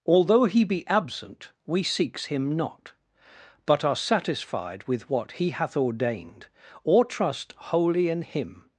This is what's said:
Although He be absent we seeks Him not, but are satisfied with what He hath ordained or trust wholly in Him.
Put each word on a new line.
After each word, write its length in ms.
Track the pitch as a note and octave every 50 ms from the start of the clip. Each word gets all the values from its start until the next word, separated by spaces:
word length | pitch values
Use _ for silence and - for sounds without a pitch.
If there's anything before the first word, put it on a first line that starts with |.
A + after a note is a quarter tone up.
| _
Although 400 | - E3+ F#3 F3+ D#3+ G#3+ B3 B3+
He 180 | F#3+ F3+ A#3 A3
be 240 | F3 G3 E3+ -
absent 640 | - - F3 E3 - - - - F#2+ - _ - - _ _ _
we 180 | - D#3+ F#3+ F3+
seeks 420 | - - - F3 C3 - - -
Him 320 | - D3 C3+ C3+ C#3+ D3+
not, 360 | D#3+ D3+ - - _ _ - _ _ _ _ _ _ _ - - - - - _ _ _
but 180 | - D3 D3 -
are 120 | C#3+ C3
satisfied 880 | - - - A3+ F#3 - - C#3+ - - - - G2+ F2 F2 F#2 G2+ - -
with 220 | B2+ A2+ - -
what 220 | C#3 B2 G#2+ -
He 180 | - - F3 F3+
hath 260 | C3 - E3 D3+ -
ordained 720 | D3 C3 B2 A#2 A2 B2+ A#2+ A#2 G2 - - - - - _ _ _ - - - - _
or 200 | D#3 F3 A#3 B3
trust 480 | A#3+ - - G3+ D3+ C3 - - _ -
wholly 520 | - - - - E3+ E3+ E3+ E3+ F3 F3+ E3
in 140 | E3 E3+
Him. 420 | D#3 - - D#3 A2 E2 F2+ - _ _ _